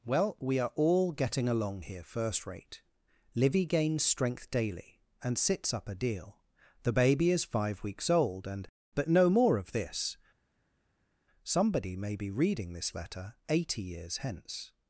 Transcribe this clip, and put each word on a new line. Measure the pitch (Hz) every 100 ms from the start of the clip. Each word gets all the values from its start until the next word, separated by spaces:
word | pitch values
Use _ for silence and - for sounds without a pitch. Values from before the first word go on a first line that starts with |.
Well, | 117 139 202 -
we | 131 131
are | 123
all | - 156 180 180
getting | 151 - - 123
along | 117 104 98
here | 87 92
first | - 117 113 101 -
rate; | 92 _ - _ _ _ _ _
Livy | 117 135 190 170
gains | 165 156 156
strength | - - 123 123 -
daily, | 127 110 87 - _ _ _
and | 123 120
sits | - 123 -
up | 110 -
a |
deal; | 95 123 98 78 - _ _ _ _
the | -
baby | 104 127 139 170
is | 180
five | - 113 104 101
weeks | 104 95 -
old | 170 120 92 101
and | 98 95 _ _
but | - 151
no | 170 180
more | 208 247 113
of | 92
this; | 113 127 - - - _ _ _ _ _ _ _ _ _ _ _ _
somebody | - 180 220 160 95 92
may | 104 101
be | 101
reading | 101 185 185 87
this | 87 -
letter | 87 85 92 98 - -
eighty | 160 170 -
years | 92 85 87 -
hence. | 135 87 - - - _